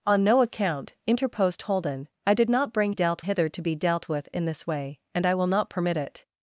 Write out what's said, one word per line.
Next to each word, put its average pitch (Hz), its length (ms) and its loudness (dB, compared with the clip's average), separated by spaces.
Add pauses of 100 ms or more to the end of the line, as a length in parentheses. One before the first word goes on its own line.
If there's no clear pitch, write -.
"On 202 180 4
no 233 180 6
account," 180 540 -2 (100)
interposed 226 580 0
Holden. 156 440 -2 (180)
"I 202 80 4
did 220 160 4
not 240 240 0
bring 208 200 0
dealt 170 340 -2
hither 175 300 0
to 165 120 -8
be 160 120 -2
dealt 170 340 -2
with 147 240 -2
in 175 140 -2
this 160 220 -4
way, 143 320 -6 (140)
and 180 120 -2
I 185 80 2
will 185 140 0
not 190 220 0
permit 175 280 -2
it. - 280 -8 (160)